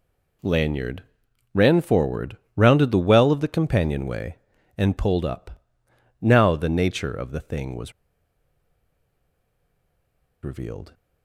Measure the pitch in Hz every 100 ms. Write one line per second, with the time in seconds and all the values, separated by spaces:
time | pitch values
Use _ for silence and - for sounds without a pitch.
0 | _ _ _ _ 98 82 78 71 62 80
1 | _ _ _ _ _ 98 110 170 - 101
2 | 69 58 62 - _ - 117 143 139 104
3 | 87 113 131 147 151 - 160 104 80 69
4 | 67 57 53 - _ _ _ - 98 95
5 | 104 90 80 62 - - _ _ _ _
6 | _ _ 113 120 104 80 80 85 92 -
7 | 73 53 64 73 - 78 65 62 58 _
8 | _ _ _ _ _ _ _ _ _ _
9 | _ _ _ _ _ _ _ _ _ _
10 | _ _ _ _ 71 65 58 50 - _
11 | _ _